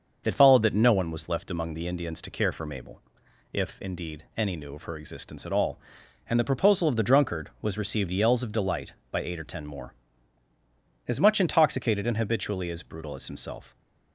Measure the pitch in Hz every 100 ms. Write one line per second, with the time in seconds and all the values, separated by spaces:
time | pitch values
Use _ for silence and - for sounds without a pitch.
0 | _ _ 110 - 135 131 110 104 120 101
1 | 85 80 - 82 - 85 82 80 87 85
2 | 85 80 - - 101 - 78 67 60 60
3 | _ _ _ _ _ 98 92 - 95 87
4 | 82 78 - - 104 85 73 73 - 78
5 | 78 73 - 90 87 101 85 - - -
6 | - _ - 117 117 135 202 202 165 113
7 | 101 135 143 82 78 - 110 101 101 107
8 | 92 92 113 123 113 107 95 80 - -
9 | _ 95 78 85 80 82 76 71 62 _
10 | _ _ _ _ _ _ _ _ _ _
11 | - 117 196 - 175 - 156 127 - 101
12 | 107 110 107 113 - 95 90 85 - 82
13 | 76 69 - 71 - 55 - _ _ _
14 | _